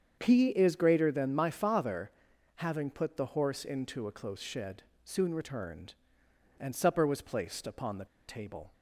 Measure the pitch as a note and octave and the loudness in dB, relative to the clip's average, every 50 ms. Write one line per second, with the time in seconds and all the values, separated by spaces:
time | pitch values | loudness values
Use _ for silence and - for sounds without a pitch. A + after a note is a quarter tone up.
0 | _ _ _ _ - - B3 B3 B3+ B3+ - F#3+ F#3+ F3+ E3 - E3 E3 E3 D#3 | _ _ _ _ 4 6 6 6 6 4 4 4 4 4 4 6 6 6 8 8
1 | D#3+ D#3 C3+ C#3+ C3+ C3 C#3 D3+ D#3+ E3 - - G#3+ G#3 A3+ G3+ C#3 A#2 F#2+ E2+ | 6 2 2 0 -2 0 0 0 0 0 0 -2 0 0 2 0 0 0 -4 -4
2 | F#2+ - _ _ _ _ _ _ _ _ _ - E3+ E3+ D#3 D#3 D3 C#3 - - | -6 -8 _ _ _ _ _ _ _ _ _ -6 -6 -4 -4 -2 -4 -6 -4 -4
3 | E3 D#3 - - C3+ B2+ - D3+ D3 C#3 C3+ - - - C#3+ C3+ C3 - - C3+ | -4 -4 -2 -4 -6 -2 0 0 0 0 0 -4 -8 -6 -4 -4 -6 -6 -6 -6
4 | A2 G#2 - - - G#2+ G2 - - - - C3+ G2+ F#2+ - - - _ _ _ | -6 -6 -8 -8 -8 -8 -8 -8 -10 -8 -8 -6 -6 -8 -10 -14 -18 _ _ _
5 | _ - - F#3+ F#3 F3 E3 D#3+ D3+ - C#3 A#2+ F#2+ E2+ D#2 D#2 F2 G#2 - _ | _ -6 -2 0 0 0 0 -4 -6 -6 -8 -8 -8 -8 -10 -12 -14 -18 -20 _
6 | _ _ _ _ _ _ _ _ _ _ _ _ B2+ C3+ B2 - - F3 E3+ E3+ | _ _ _ _ _ _ _ _ _ _ _ _ -10 -8 -4 2 2 2 4 4
7 | D#3 C#3+ C#3+ - - - - A2+ F2 F2 - - - A#2 - - C3 A2 G2+ F#2+ | 2 2 0 -2 -6 -6 -4 -4 -4 -4 -10 -10 -10 -10 -10 -6 -8 -6 -6 -8
8 | F#2+ _ _ _ _ - - A#2+ G#2 G2+ G2 E2 D2+ - _ _ | -10 _ _ _ _ -16 -12 -12 -12 -10 -12 -14 -14 -16 _ _